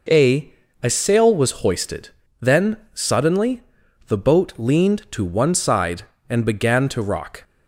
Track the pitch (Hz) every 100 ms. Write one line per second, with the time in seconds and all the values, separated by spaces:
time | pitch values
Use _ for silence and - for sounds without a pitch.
0 | - 160 127 139 - _ _ _ 123 -
1 | - 208 226 190 127 - 104 87 - -
2 | - _ _ _ 120 147 208 214 _ -
3 | - 110 151 185 233 247 _ _ _ _
4 | _ 104 127 165 185 - 113 156 190 208
5 | - - 92 92 143 175 - 110 87 87
6 | - _ _ 120 113 101 117 123 135 123
7 | 101 85 - - _ _